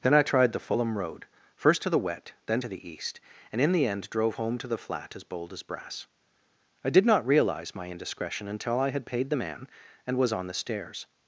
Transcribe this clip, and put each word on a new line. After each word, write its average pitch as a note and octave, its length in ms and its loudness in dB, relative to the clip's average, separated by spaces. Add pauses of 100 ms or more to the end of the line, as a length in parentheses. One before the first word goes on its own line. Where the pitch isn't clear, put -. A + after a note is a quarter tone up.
Then C3 120 4
I D3 100 8
tried B2+ 280 6
the A2 80 -2
Fulham A2+ 380 0
Road, E2+ 280 -6 (300)
first - 280 4
to F3+ 60 -2
the E3+ 100 4
wet, F2 340 -4 (140)
then A#2 140 0
to B2+ 80 -4
the F#2+ 200 -10
east, - 320 -10 (320)
and A2 80 -4
in D3+ 120 4
the E3+ 140 4
end G2+ 240 -4
drove A2+ 260 0
home A#2 260 -2
to - 80 -8
the A#2 100 -2
flat - 380 -8
as F#2+ 80 -12
bold F2 300 -8
as F2+ 100 -12
brass. - 440 -10 (800)
I B2+ 40 2
did F3 160 6
not F3+ 220 4
realize G2+ 480 2
my F2+ 140 -8
indiscretion F2+ 580 -8
until A2+ 320 -2
I C3+ 120 0
had C3 160 -4
paid C3 240 -2
the D3+ 60 0
man E2+ 340 -4 (380)
and B2+ 120 0
was B2+ 140 4
on F#2 160 -2
the F2+ 60 -6
stairs. F2+ 520 -6 (220)